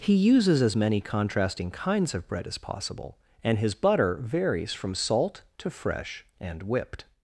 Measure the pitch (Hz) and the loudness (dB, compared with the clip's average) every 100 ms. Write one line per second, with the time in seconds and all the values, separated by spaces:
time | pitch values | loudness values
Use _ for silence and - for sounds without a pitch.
0 | - 202 202 262 190 147 120 110 107 104 | 4 4 6 6 6 6 4 4 2 2
1 | - 104 104 107 95 - 90 - 180 208 | 0 -2 0 0 0 -2 -8 -6 -2 0
2 | 175 95 - 90 - - - 98 - - | 0 -4 -6 -8 -8 -12 -10 -8 -8 -10
3 | - - _ _ 113 110 110 95 190 208 | -12 -16 _ _ 0 2 0 2 2 4
4 | 95 87 117 160 185 92 85 - 98 95 | 2 0 -4 -2 0 -2 -4 -6 -6 -4
5 | - 117 185 - - - 185 - 101 80 | 0 0 0 -4 -20 -10 -10 -6 -6 -4
6 | - - - _ 92 82 95 120 - - | -8 -14 -18 _ -10 -8 -4 -4 -4 -14
7 | - _ | -20 _